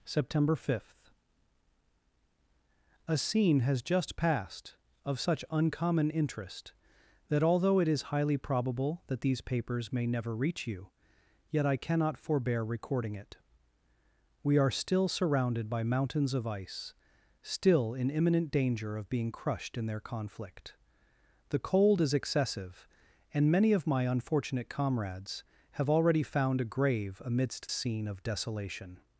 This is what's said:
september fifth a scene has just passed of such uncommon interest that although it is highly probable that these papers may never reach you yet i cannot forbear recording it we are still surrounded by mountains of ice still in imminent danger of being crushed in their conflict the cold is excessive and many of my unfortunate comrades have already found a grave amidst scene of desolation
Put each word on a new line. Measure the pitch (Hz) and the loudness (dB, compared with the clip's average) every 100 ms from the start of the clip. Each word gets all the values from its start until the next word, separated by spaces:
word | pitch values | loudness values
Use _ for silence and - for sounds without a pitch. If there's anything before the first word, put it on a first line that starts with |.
september | - 156 135 156 147 | -2 -2 0 2 2
fifth | 160 - 113 - _ _ _ _ _ _ _ _ _ _ _ _ _ _ _ _ _ _ _ _ _ - | 2 0 -2 -4 _ _ _ _ _ _ _ _ _ _ _ _ _ _ _ _ _ _ _ _ _ -2
a | 156 | -2
scene | - 214 196 143 | 0 2 4 4
has | 123 135 | 4 0
just | - 180 - | 0 -2 0
passed | - 170 135 92 - - _ _ _ | -2 0 0 -4 -14 -18 _ _ _
of | 139 135 | -6 -4
such | - 151 - | -2 -2 -2
uncommon | 156 160 - 175 165 151 | 0 0 0 0 2 2
interest | 156 147 - 92 - - _ _ _ _ _ _ | 0 -2 -4 -10 -14 -18 _ _ _ _ _ _
that | 147 | 2
although | 160 175 190 190 | 4 4 4 4
it | 160 | 4
is | 147 | 0
highly | - 147 147 143 | 0 0 0 0
probable | - 127 123 123 139 170 - | 0 0 0 -2 -2 -4 -6
that | 127 | -2
these | 135 127 | 0 0
papers | - 123 113 120 113 | -2 -4 -2 -6 -2
may | 127 | -2
never | 120 120 113 | 0 -2 -2
reach | 113 147 - - | -2 -2 -2 -6
you | 92 95 _ _ _ _ _ _ | -8 -10 _ _ _ _ _ _
yet | 151 | 0
i | 143 135 | 2 0
cannot | - 165 156 143 | 0 2 0 -2
forbear | - 147 123 117 | -2 0 2 -2
recording | 110 117 - 131 113 | -2 -4 -2 -2 -2
it | 104 104 - _ _ _ _ _ _ _ _ _ _ | -8 -12 -20 _ _ _ _ _ _ _ _ _ _
we | 143 143 | 2 4
are | 139 | 4
still | - - 185 185 | 0 0 0 2
surrounded | - 175 143 123 117 110 | 0 2 2 2 0 -2
by | 117 | -2
mountains | 113 127 135 156 139 | 0 0 0 0 0
of | 131 | 0
ice | 113 101 92 - - - _ _ _ _ | -4 -6 -8 -12 -14 -18 _ _ _ _
still | - - 190 165 113 | -12 0 4 4 2
in | 131 127 | -2 -2
imminent | 151 170 170 156 | 2 4 2 2
danger | 143 131 113 107 107 | 0 2 0 -4 -6
of | 101 | -4
being | 123 113 | -2 -2
crushed | - - 113 - 127 | -4 -4 -4 -6 -6
in | 110 | -4
their | 107 | -4
conflict | - 117 107 - 95 - - - _ _ _ _ _ _ _ | -6 -6 -6 -10 -14 -14 -20 -20 _ _ _ _ _ _ _
the | 139 | -4
cold | - 190 208 196 | 0 4 6 6
is | 147 | 2
excessive | 139 - 151 127 - 92 - - _ _ _ _ | 0 0 -2 -2 -4 -10 -14 -20 _ _ _ _
and | 147 151 | 2 4
many | 175 220 | 4 4
of | 202 151 | 2 2
my | 131 | 0
unfortunate | 127 123 - 151 - 127 117 | 0 -2 0 -2 0 -6 -6
comrades | - 139 123 98 92 98 - - _ _ | -2 0 0 -2 -8 -10 -12 -14 _ _
have | - 135 | -4 2
already | 156 165 160 | 4 4 2
found | 143 147 135 131 | 0 0 0 0
a | |
grave | 117 135 139 117 101 95 | -2 0 2 2 -2 -8
amidst | 123 123 131 - - | -2 0 0 -4 -10
scene | - 123 110 107 | -6 -4 -2 -4
of | 98 | -6
desolation | - 104 - 107 98 - 92 90 _ | -6 -4 -4 -6 -6 -8 -12 -18 _